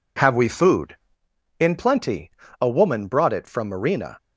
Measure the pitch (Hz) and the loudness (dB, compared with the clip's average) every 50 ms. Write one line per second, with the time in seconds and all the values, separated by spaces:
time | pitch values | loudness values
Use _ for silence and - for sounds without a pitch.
0 | _ _ _ - 143 135 123 120 123 110 - - 170 190 143 87 71 - - _ | _ _ _ 2 2 4 4 4 0 0 0 2 2 2 2 0 -4 -10 -16 _
1 | _ _ _ _ _ _ _ _ _ _ _ _ 160 165 175 175 - 240 285 262 | _ _ _ _ _ _ _ _ _ _ _ _ 0 0 0 0 0 0 0 0
2 | - 135 104 78 82 - _ _ - - - _ 127 123 120 151 208 185 127 107 | -2 -4 -6 -6 -8 -16 _ _ -20 -20 -6 _ -2 0 2 2 2 2 2 -4
3 | 101 95 - 139 170 143 110 87 - - - 123 110 104 98 92 104 143 196 120 | -4 -2 0 0 0 0 -2 -4 -8 -8 -8 -8 -6 -6 -6 -4 -4 -4 -4 -4
4 | 90 62 - - _ _ _ | -6 -10 -14 -20 _ _ _